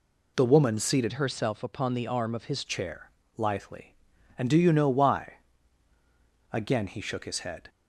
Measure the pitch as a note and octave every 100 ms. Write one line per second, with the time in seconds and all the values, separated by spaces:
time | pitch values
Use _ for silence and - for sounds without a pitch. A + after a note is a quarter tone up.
0 | _ _ _ - B2 D3 C3+ G#2+ - C#3
1 | A2 B2+ C3 - A#2 G#2+ B2 - C3 B2
2 | A2+ B2 A2+ A#2 - C#3 - - F2+ -
3 | - _ _ - G#2+ G2 - - - _
4 | _ _ _ - B2 D#3 F3 D3+ D3 B2+
5 | C#3 F#2 D2+ - _ _ _ _ _ _
6 | _ _ _ _ _ A#2 G#2 B2+ G2 G#2+
7 | - F#2 - - F#2 D#2+ - _